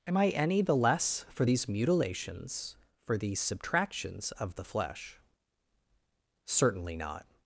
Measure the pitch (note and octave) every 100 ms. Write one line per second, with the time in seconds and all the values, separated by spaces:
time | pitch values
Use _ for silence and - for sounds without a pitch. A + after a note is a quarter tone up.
0 | - F#3 G3+ - D#3 F#3+ F#3 C#3 A#2+ D#3+
1 | - - - - B2 B2+ - G#2 C3 F3+
2 | G2+ F#2 - F2 E2 - - - _ _
3 | - A2 G#2 G2 - - - E3+ G3+ -
4 | - F#2 - - G2 F2+ F2+ A2 E2 -
5 | - - _ _ _ _ _ _ _ _
6 | _ _ _ _ - - B2+ F#2+ F2 E2
7 | D#2 D#2 - _